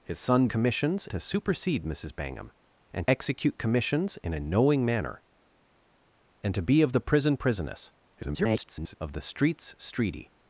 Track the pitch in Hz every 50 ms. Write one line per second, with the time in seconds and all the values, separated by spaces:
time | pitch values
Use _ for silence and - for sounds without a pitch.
0 | _ - 85 - - - 127 127 131 120 - 113 113 123 117 - - 151 185 202
1 | - - - - - - - 208 _ - 180 - - 190 160 101 80 78 76 -
2 | - 76 - - 73 67 65 55 - - _ _ _ _ _ _ _ _ - -
3 | 85 - 135 - - - 131 - - 151 - - - 113 117 123 117 - 147 147
4 | 185 196 - - - 85 82 76 73 73 87 104 127 147 151 139 123 117 117 110
5 | - - - - _ _ _ _ _ _ _ _ _ _ _ _ _ _ _ _
6 | _ _ _ _ _ _ _ _ - 104 92 101 85 87 135 156 156 131 127 127
7 | - - 151 151 135 151 143 - - 131 113 92 80 64 - - - - _ _
8 | _ _ _ _ - 67 76 - 196 113 110 - - - - - 80 - - _
9 | 82 78 71 78 - - - - 143 156 165 - - - - - - - - -
10 | 117 92 73 - - _ _ _ _